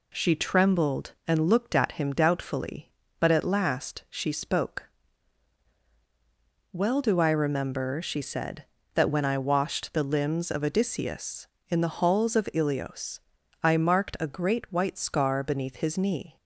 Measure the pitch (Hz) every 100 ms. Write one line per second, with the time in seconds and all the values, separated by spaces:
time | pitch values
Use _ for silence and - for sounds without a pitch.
0 | _ - - 160 - 185 196 180 151 135
1 | - _ - 160 160 233 - 147 - -
2 | 143 139 160 175 - 135 - - - _
3 | _ _ 165 160 - 202 180 135 - -
4 | _ - 156 147 - 180 139 - - _
5 | _ _ _ _ _ _ _ _ _ _
6 | _ _ _ _ _ _ _ 170 202 269
7 | 269 175 160 156 147 143 135 131 131 147
8 | - 151 - - - - - _ _ -
9 | - 147 139 139 131 139 143 - - 156
10 | 139 147 147 160 170 - 147 202 240 -
11 | 113 - - - - _ _ 165 165 -
12 | 175 202 226 226 202 165 151 135 - -
13 | - - _ _ _ _ 165 165 165 180
14 | 202 - 147 156 180 240 - 180 202 -
15 | - 151 135 135 139 135 131 - 156 190
16 | 196 165 - _